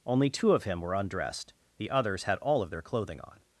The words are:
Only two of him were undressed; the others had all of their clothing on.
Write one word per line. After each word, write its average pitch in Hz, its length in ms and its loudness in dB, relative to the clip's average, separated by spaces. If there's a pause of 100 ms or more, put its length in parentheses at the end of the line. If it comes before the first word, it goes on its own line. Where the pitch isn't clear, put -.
Only 131 240 4
two 202 240 4
of 135 100 2
him 87 180 -2
were 87 120 -2
undressed; 95 600 -4 (240)
the 107 120 -6
others 110 340 0
had 95 160 0
all 139 220 0
of 90 80 -4
their 80 120 -6
clothing 92 400 -4
on. - 200 -18 (180)